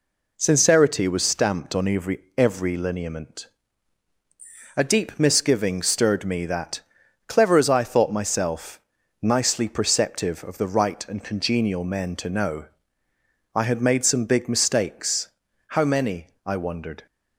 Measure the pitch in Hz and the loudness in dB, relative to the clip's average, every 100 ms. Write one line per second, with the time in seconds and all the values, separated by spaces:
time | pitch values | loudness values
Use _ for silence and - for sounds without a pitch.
0 | _ _ _ _ - 147 - 160 147 - | _ _ _ _ 2 4 6 6 6 2
1 | 92 90 - - 110 90 - 95 95 98 | 0 0 -2 0 0 0 -2 -2 0 0
2 | 90 92 _ - 120 92 92 87 90 90 | -2 -6 _ 0 0 2 -4 -2 -4 -4
3 | 85 80 76 - - _ _ _ _ _ | -6 -10 -12 -16 -20 _ _ _ _ _
4 | _ _ _ _ - - - - 143 220 | _ _ _ _ -20 -20 -8 -4 2 2
5 | - - 151 - - 120 101 92 - - | 0 2 2 4 2 2 2 -2 -4 2
6 | 113 101 98 90 85 87 - - _ _ | 2 2 -2 -4 -4 -6 -6 -14 _ _
7 | _ _ - - 214 170 139 127 117 123 | _ _ -2 2 6 4 4 2 2 2
8 | 107 107 101 - 90 80 - - _ _ | 2 0 -4 -2 -2 -4 -10 -20 _ _
9 | _ _ 107 123 127 - 113 - 104 - | _ _ 0 2 0 -2 -4 -2 0 0
10 | 107 - 92 82 95 - 98 104 104 85 | 0 -2 -6 -6 -12 -6 -2 0 0 -2
11 | - 104 - 104 - 120 110 90 90 98 | -10 -10 -6 -4 0 0 0 -2 -4 -4
12 | 90 87 90 98 98 76 76 _ _ _ | -4 -6 -4 -2 -2 -4 -12 _ _ _
13 | _ _ _ _ _ 110 113 117 123 127 | _ _ _ _ _ -2 0 0 0 2
14 | - 127 110 123 120 117 - 120 95 - | 0 -2 0 0 0 -2 0 0 -2 -6
15 | - - - _ _ _ _ - 147 139 | -4 -4 -6 _ _ _ _ -2 0 0
16 | 127 87 82 _ 98 98 87 85 80 76 | -2 -6 -12 _ -8 -6 -4 -8 -10 -14
17 | _ _ _ | _ _ _